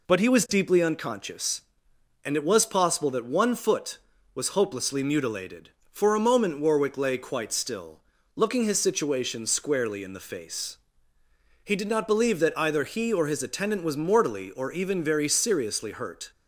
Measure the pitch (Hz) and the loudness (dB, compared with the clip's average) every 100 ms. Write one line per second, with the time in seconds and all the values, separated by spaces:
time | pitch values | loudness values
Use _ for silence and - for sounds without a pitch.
0 | - 180 233 254 - 196 175 180 165 156 | 2 2 6 4 4 0 4 4 4 0
1 | - 104 - 85 - - _ _ _ _ | -6 -8 -10 -6 -6 -6 _ _ _ _
2 | _ _ 143 147 147 220 - 196 175 - | _ _ -4 -2 4 4 4 2 2 2
3 | 147 127 117 156 233 240 - 151 - - | 0 -2 -2 0 2 2 0 0 -2 -14
4 | _ _ _ - - 190 196 127 - 139 | _ _ _ -8 -2 0 0 0 -4 -2
5 | 135 147 127 104 92 85 - _ _ - | 0 0 0 -4 -8 -14 -20 _ _ 0
6 | 208 214 226 254 202 143 151 151 139 135 | 2 4 4 4 2 0 2 4 2 0
7 | 135 127 - 131 107 - - 107 82 78 | -2 -2 -4 -6 -4 -6 -4 -8 -10 -18
8 | _ _ _ - 214 254 220 196 196 - | _ _ _ -2 0 2 0 2 0 0
9 | 147 131 120 120 113 - 135 139 113 101 | -2 -2 -2 -6 -4 -4 0 0 0 -4
10 | 95 95 - 95 82 - - - _ _ | -8 -12 -12 -12 -10 -10 -10 -12 _ _
11 | _ _ _ _ _ _ - 196 208 226 | _ _ _ _ _ _ -4 -4 0 -2
12 | 220 208 240 180 156 151 156 151 135 220 | 2 2 4 4 2 2 0 2 -2 -2
13 | 233 190 151 147 123 - 202 208 165 143 | 0 0 0 -2 -4 -4 -2 -2 -2 -2
14 | 160 226 160 101 95 131 131 160 185 190 | 2 4 4 -2 -8 -6 -6 -4 -2 -2
15 | 151 151 147 - 240 180 107 - 110 - | 0 0 0 0 2 0 0 -4 -8 -8
16 | 110 82 - _ | -10 -10 -16 _